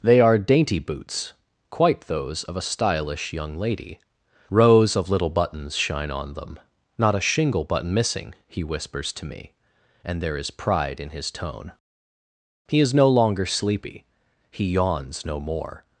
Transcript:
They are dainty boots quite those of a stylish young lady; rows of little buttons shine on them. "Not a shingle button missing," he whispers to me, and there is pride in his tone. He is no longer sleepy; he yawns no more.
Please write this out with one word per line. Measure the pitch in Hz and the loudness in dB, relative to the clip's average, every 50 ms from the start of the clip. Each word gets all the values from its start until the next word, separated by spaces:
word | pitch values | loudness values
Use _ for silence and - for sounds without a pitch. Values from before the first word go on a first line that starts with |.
| - | 6
They | 113 120 123 | 8 8 8
are | 117 113 113 | 8 6 6
dainty | 107 98 - 131 156 156 - 101 82 | 4 4 4 4 4 4 2 0 -4
boots | 73 - 76 65 - - - - - - - _ _ _ _ _ _ _ | -2 -6 -8 -10 -10 -10 -10 -10 -10 -10 -16 _ _ _ _ _ _ _
quite | - - 165 175 147 - | -2 2 2 2 2 0
those | - - 82 69 67 67 78 - - | -4 -6 -6 -4 -4 -6 -8 -10 -10
of | - 87 | -8 -8
a | 92 | -8
stylish | - - - - 113 101 87 78 76 71 73 - - - - | -6 -8 -4 -2 0 0 0 0 -2 -6 -6 -8 -8 -8 -8
young | 80 76 76 76 | -8 -8 -8 -8
lady; | 80 104 117 110 - - - - _ _ _ _ _ _ _ _ _ _ _ | -6 -4 -4 -4 -6 -8 -16 -18 _ _ _ _ _ _ _ _ _ _ _
rows | 95 110 113 117 113 110 110 104 - | 4 6 8 10 8 8 8 6 2
of | 104 87 85 | -2 0 0
little | 101 92 90 80 | 0 0 0 0
buttons | 78 90 85 - - 76 71 71 - | 0 0 0 0 -4 -10 -10 -8 -4
shine | - - - 78 73 73 73 | -4 -4 -4 -4 -6 -6 -6
on | 69 71 69 71 69 | -6 -8 -8 -8 -10
them. | 67 67 - 80 - _ _ _ _ _ _ _ | -12 -12 -12 -14 -18 _ _ _ _ _ _ _
"Not | - 117 107 104 | 0 2 2 2
a | - | 2
shingle | - - - - 160 147 117 87 76 | -2 -2 0 0 0 0 0 -2 -2
button | - 90 69 60 87 92 | -2 -4 -4 -2 -2 0
missing," | 110 117 - - - - - - _ _ | 0 0 -2 -4 -8 -10 -12 -18 _ _
he | _ - 98 82 | _ -8 -8 -6
whispers | 76 80 73 - - - 71 71 - - | -6 -6 -8 -8 -10 -10 -8 -8 -8 -10
to | - - | -10 -12
me, | 73 64 - - - _ _ _ _ _ _ _ _ _ _ _ | -12 -12 -14 -16 -20 _ _ _ _ _ _ _ _ _ _ _
and | 87 90 85 | -8 -6 -4
there | 87 82 76 | -4 -4 -4
is | 73 71 - | -6 -8 -10
pride | _ - - 110 98 82 73 69 71 69 | _ -6 -2 0 0 0 0 -4 -6 -10
in | 71 73 | -12 -12
his | 76 73 - - | -10 -10 -10 -10
tone. | - - 90 80 - - 101 87 - _ _ _ _ _ _ _ _ _ _ _ _ _ _ _ _ _ _ | -10 -8 -10 -10 -10 -10 -14 -16 -18 _ _ _ _ _ _ _ _ _ _ _ _ _ _ _ _ _ _
He | - 156 151 | 0 2 2
is | 147 123 127 | 2 4 6
no | 143 139 | 6 6
longer | 135 131 123 113 110 101 92 92 | 6 6 6 4 4 2 -2 -4
sleepy; | - - - - 104 104 98 - - - - _ _ _ _ _ _ _ _ _ _ | -4 -4 -2 -2 -2 -2 -2 -6 -12 -16 -16 _ _ _ _ _ _ _ _ _ _
he | - - 104 | -6 -4 -2
yawns | 92 87 92 92 92 85 71 69 65 - - - | 0 2 2 2 2 0 -2 -6 -10 -14 -10 -8
no | 82 76 73 | -8 -8 -6
more. | 73 78 82 80 - - - - _ _ _ _ | -6 -6 -6 -6 -6 -10 -12 -16 _ _ _ _